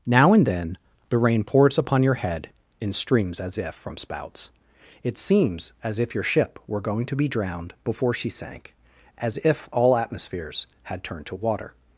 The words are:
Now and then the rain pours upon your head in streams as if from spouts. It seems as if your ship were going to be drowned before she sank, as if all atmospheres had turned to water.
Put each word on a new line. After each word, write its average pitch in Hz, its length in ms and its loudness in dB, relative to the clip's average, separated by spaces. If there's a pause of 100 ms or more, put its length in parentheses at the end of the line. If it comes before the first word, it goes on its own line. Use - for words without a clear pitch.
Now 131 280 6
and 208 120 6
then 87 320 -4 (320)
the 123 80 0
rain 113 260 2
pours 139 340 4
upon 135 260 2
your 131 120 2
head 85 340 -6 (300)
in 101 140 -4
streams 98 460 0
as 92 180 0
if 82 180 -6
from 76 220 -12
spouts. - 520 -10 (540)
It 123 140 -2
seems 147 560 2 (100)
as 110 160 -2
if 117 160 -2
your 120 80 -2
ship - 440 0
were 104 140 -6
going 110 260 -4
to - 80 -6
be 143 120 0
drowned 90 460 -6 (100)
before 120 300 -2
she - 160 -6
sank, - 460 -8 (420)
as 120 260 0
if - 280 0
all 123 240 4
atmospheres 92 720 -4 (160)
had 92 200 -10
turned 82 240 -10
to - 80 -8
water. 104 380 -4 (240)